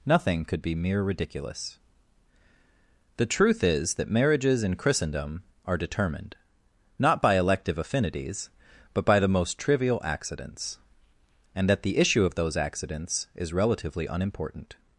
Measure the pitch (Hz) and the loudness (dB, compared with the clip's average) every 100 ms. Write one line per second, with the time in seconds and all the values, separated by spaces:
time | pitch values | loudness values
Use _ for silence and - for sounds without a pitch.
0 | 135 175 - 85 78 85 82 82 90 101 | 4 4 4 -2 -2 -4 -2 -2 0 0
1 | 98 90 82 71 - - - - _ _ | 0 -2 -4 -6 -10 -10 -12 -14 _ _
2 | _ _ _ _ _ _ _ _ _ _ | _ _ _ _ _ _ _ _ _ _
3 | _ - 113 - 214 226 90 76 80 - | _ -4 -2 4 4 6 2 2 0 -4
4 | - 110 143 151 135 127 101 90 139 135 | 0 2 4 2 2 2 0 0 0 0
5 | 78 73 73 82 - _ - 87 82 - | -2 -4 -6 -10 -14 _ -6 -4 -4 -2
6 | 95 71 - - _ _ _ _ _ - | -2 -2 -12 -20 _ _ _ _ _ -2
7 | 139 - 120 95 90 95 - 82 82 139 | 0 4 4 4 2 0 -2 -6 -4 -2
8 | 90 71 67 196 - _ - - _ - | -2 -4 -8 -10 -12 _ -20 -20 _ 0
9 | 95 104 95 95 87 - - 143 127 120 | 4 4 6 2 0 -4 0 0 2 -2
10 | 78 73 - 78 65 - - - _ _ | -2 -6 -8 -12 -12 -12 -12 -12 _ _
11 | _ _ _ _ _ 95 95 101 98 107 | _ _ _ _ _ -2 2 2 2 2
12 | 175 123 92 - 82 80 73 - - 78 | 2 4 2 2 -2 -2 -4 -6 -8 -8
13 | 85 - - - 85 87 110 107 80 85 | -6 -8 -8 -8 -4 0 2 0 -2 -4
14 | 76 85 95 - 76 - - - _ | -4 -2 -4 -4 -8 -8 -16 -20 _